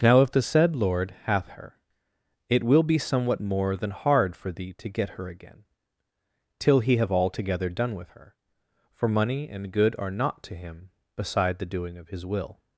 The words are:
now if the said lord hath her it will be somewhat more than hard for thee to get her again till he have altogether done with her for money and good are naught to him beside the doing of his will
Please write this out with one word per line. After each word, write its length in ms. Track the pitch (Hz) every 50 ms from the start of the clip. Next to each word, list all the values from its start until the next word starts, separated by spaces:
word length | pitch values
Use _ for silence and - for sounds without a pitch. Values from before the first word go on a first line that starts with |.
now 200 | 120 117 123 131
if 100 | 135 127
the 100 | - 139
said 340 | 123 - - 156 165 175 160
lord 360 | 131 107 95 90 90 92 95 - - -
hath 240 | - 104 95 - -
her 300 | - - - 78 _ _ _ _ _ _ _ _ _ _ _ _ _ _ _ _
it 140 | 120 120 -
will 180 | 117 131 160
be 160 | 160 151 160
somewhat 420 | 147 - - 139 127 123 120 113 -
more 380 | 107 98 98 98 95 98 95
than 140 | 92 107 104
hard 440 | 101 - - 143 143 131 101 92 87
for 160 | - - 95
thee 220 | 85 92 92 92 90
to 160 | - - 110
get 220 | 101 - 104 -
her 160 | - - 92
again 380 | 92 90 90 - - - - 104 _ _ _ _ _ _ _ _ _ _ _ _ _ _ _ _ _ _
till 220 | _ - 147 139 131
he 180 | 110 127 127
have 140 | 113 113 90
altogether 580 | 95 92 92 92 - - 101 95 92 85 92 90
done 240 | 87 104 120 123 110
with 180 | 90 90 -
her 280 | - - 69 - _ _ _ _ _ _ _ _ _ _ _ _
for 180 | _ _ - 113
money 400 | 107 107 107 117 131 139 151 -
and 240 | - 98 98 98 92
good 240 | 104 104 110 - -
are 120 | 98 95
naught 300 | 95 104 127 147 - _ -
to 100 | - 101
him 360 | 87 87 85 82 82 90 95 _ _ _ _ _
beside 420 | - 98 - - 107 92 90 90 90
the 60 | 98
doing 320 | 90 95 90 87 87 87
of 120 | 87 85 _
his 160 | 98 90 90
will 360 | 90 104 98 82 78 - _ _ _ _